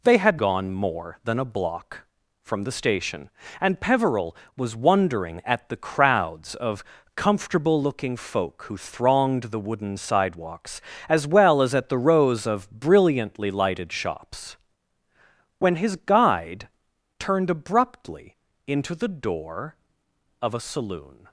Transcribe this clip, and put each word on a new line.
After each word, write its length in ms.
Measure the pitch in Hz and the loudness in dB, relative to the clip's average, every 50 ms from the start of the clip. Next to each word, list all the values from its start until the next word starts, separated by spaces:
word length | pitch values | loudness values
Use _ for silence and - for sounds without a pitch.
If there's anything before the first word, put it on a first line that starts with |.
| _ | _
They 140 | 240 240 | 4 4
had 240 | 220 185 220 180 | 6 4 2 2
gone 360 | 147 107 98 92 92 95 95 95 | 4 0 0 0 -2 -4 -4 -4
more 460 | 95 101 92 82 82 85 85 - _ _ | -2 -4 -4 -4 -6 -10 -14 -16 _ _
than 140 | 117 113 123 | -4 -2 -2
a 120 | 131 123 | -4 -4
block 500 | 110 101 90 82 85 85 - _ - - _ _ _ _ _ _ _ _ _ | -4 -4 -2 -2 -4 -6 -12 _ -20 -20 _ _ _ _ _ _ _ _ _
from 200 | - 113 98 101 | -6 -6 -4 -4
the 80 | 123 | -6
station, 600 | 127 - - 123 104 92 - - - 78 71 - _ _ - - - - | -8 -2 0 0 0 0 -4 -6 -10 -10 -14 -18 _ _ -20 -20 -6 -2
and 220 | - 190 190 - | 0 0 0 -2
Peveril 560 | - 190 254 247 233 180 120 101 87 82 - - - _ _ | 0 0 0 2 2 2 0 0 -2 -4 -10 -16 -20 _ _
was 180 | - 127 117 110 | -4 -4 -4 -4
wondering 640 | 113 120 160 190 202 196 170 127 104 90 82 80 90 - | 2 4 4 6 6 4 2 0 -2 -4 -4 -8 -10 -2
at 260 | - 120 - _ _ | -2 -2 -2 _ _
the 80 | 117 | -10
crowds 800 | - - - - - 139 139 127 107 87 80 82 78 80 - - | -10 -10 -8 2 4 4 6 6 2 0 -2 -6 -14 -16 -16 -12
of 300 | - 123 117 104 98 - - - - _ _ _ | -6 -6 -6 -6 -6 -10 -20 -20 -20 _ _ _
comfortable 680 | - - 202 208 - - - - 170 147 160 160 151 | -2 0 0 0 0 -2 -2 -4 -2 0 2 0 2
looking 360 | 135 143 - - - 127 123 | 0 -2 -4 -4 -6 -6 -6
folk 460 | 117 - - - 110 90 73 _ - - | -8 -10 -4 -2 -2 -2 -2 _ -16 -12
who 120 | - 107 | -12 -12
thronged 680 | 92 - - - - 120 127 135 135 135 135 131 127 117 | -12 -12 -16 -6 0 2 4 4 4 2 2 0 -2 -4
the 180 | 110 107 110 | -4 -6 -6
wooden 340 | 98 107 113 101 104 101 98 | -4 -6 -6 -6 -6 -6 -6
sidewalks, 840 | 95 - - 117 98 95 95 87 85 82 80 82 - - - - - - - - - - | -8 -4 0 0 0 0 0 -4 -8 -12 -12 -14 -14 -14 -16 -16 -16 -16 -18 -18 -18 -2
as 180 | - 160 160 143 | 0 0 0 2
well 360 | 147 165 208 202 180 151 139 | 4 6 6 8 8 6 6
as 120 | 135 123 131 | 4 2 2
at 140 | 131 123 | -2 0
the 100 | - 139 | 0 -4
rows 480 | 127 120 156 165 156 143 131 120 107 - | 0 4 4 6 6 4 4 2 0 -2
of 240 | 117 107 101 92 - | -2 -2 -2 -4 -14
brilliantly 800 | - 110 123 156 190 202 185 170 143 123 110 104 _ - 104 101 | -16 -6 2 6 6 6 6 6 4 2 -2 -4 _ -4 -4 -2
lighted 440 | 95 98 95 95 92 90 90 80 - | 0 0 0 0 0 -4 -8 -10 -8
shops, 640 | - - 92 73 - - _ - - - - - _ _ _ _ _ _ _ _ _ _ _ _ _ _ _ _ _ _ _ _ _ | -6 -6 -6 -6 -8 -12 _ -16 -16 -16 -18 -18 _ _ _ _ _ _ _ _ _ _ _ _ _ _ _ _ _ _ _ _ _
when 180 | 196 180 175 | 2 2 2
his 180 | 160 196 226 190 | 2 0 -2 -4
guide 720 | 165 _ - 196 220 247 175 104 85 82 82 90 107 - _ _ _ _ _ _ _ _ _ _ | -6 _ 4 4 6 6 4 2 0 -4 -10 -14 -14 -16 _ _ _ _ _ _ _ _ _ _
turned 320 | _ - - 190 190 185 175 | _ -4 -2 0 0 0 -2
abruptly 840 | 175 156 - - 190 233 254 240 - _ _ - 80 71 - - _ _ _ _ _ _ _ | -4 -6 -6 0 2 2 2 2 -4 _ _ -14 -14 -14 -14 -20 _ _ _ _ _ _ _
into 260 | - 143 143 139 - 175 | -4 -4 -4 -4 -4 -6
the 120 | 156 240 | -6 -6
door 680 | 220 185 143 - 107 87 80 78 80 80 90 127 156 _ _ _ _ _ _ _ _ _ _ _ _ _ _ | -6 -6 -6 -4 -4 -4 -4 -6 -10 -10 -10 -10 -12 _ _ _ _ _ _ _ _ _ _ _ _ _ _
of 120 | 120 117 110 | -4 -4 -4
a 60 | 117 | -6
saloon. 600 | - - - 147 120 101 92 80 69 69 67 57 _ - | -8 -8 -8 -8 -6 -6 -8 -10 -10 -16 -20 _ _ -20